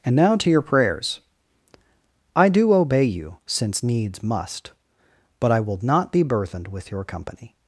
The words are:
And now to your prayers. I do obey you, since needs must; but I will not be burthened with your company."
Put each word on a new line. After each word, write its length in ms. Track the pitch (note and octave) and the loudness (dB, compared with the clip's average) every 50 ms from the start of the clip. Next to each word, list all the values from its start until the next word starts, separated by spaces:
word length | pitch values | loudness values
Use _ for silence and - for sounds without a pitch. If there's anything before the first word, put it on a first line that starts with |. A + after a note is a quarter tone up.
| _ | _
And 120 | B2+ B2 | 2 2
now 200 | C#3+ E3+ G3+ A3 | 4 4 4 2
to 140 | G3+ - F3 | 2 2 2
your 120 | D#3+ D3+ | 2 2
prayers. 600 | C3 - - C3+ B2 G2+ E2 - - - - - _ _ _ _ _ _ _ _ _ _ - _ _ _ _ _ _ _ _ _ _ _ _ | 2 2 2 2 2 2 0 -4 -8 -10 -10 -12 _ _ _ _ _ _ _ _ _ _ -20 _ _ _ _ _ _ _ _ _ _ _ _
I 120 | D#3+ F3+ G3 | 2 4 4
do 240 | F3+ G3+ A3+ A3 | 4 4 4 4
obey 320 | G3+ F#3 E3+ C#3 C3+ C3+ C3+ | 4 4 4 2 2 2 2
you, 340 | A#2+ F#2 F2 D#2 D#2 E2+ _ _ | 2 0 -4 -8 -12 -16 _ _
since 360 | - - - A#2+ G#2 G2 - | -8 -6 -4 -4 -4 -4 -4
needs 400 | - A#2+ A#2+ A#2 A2 G#2 F#2 - | -2 -2 -2 0 -2 -4 -6 -6
must; 480 | - G#2+ A2+ F#2 - - - - _ - _ _ _ _ _ _ _ _ _ _ _ _ _ _ | -6 -4 -4 -4 -6 -8 -12 -16 _ -18 _ _ _ _ _ _ _ _ _ _ _ _ _ _
but 100 | B2+ A#2+ | 0 2
I 100 | A#2 A2+ | 2 2
will 200 | G#2+ G#2 G2+ F#2 | 0 -2 -6 -4
not 300 | A#2 B2+ D3 E3+ - - | 0 0 2 0 0 0
be 100 | - - | 0 0
burthened 460 | E3 C#3 B2 G#2+ G2 - - F2+ F2 F#2+ | 2 2 0 -2 -2 -4 -8 -10 -10 -10
with 220 | G2 F#2+ - - | -10 -12 -10 -8
your 140 | G#2 G2 F#2+ | -10 -8 -8
company." 520 | - - F2 E2+ - F#2 - - A#2 _ _ _ | -8 -10 -12 -12 -12 -14 -16 -20 -20 _ _ _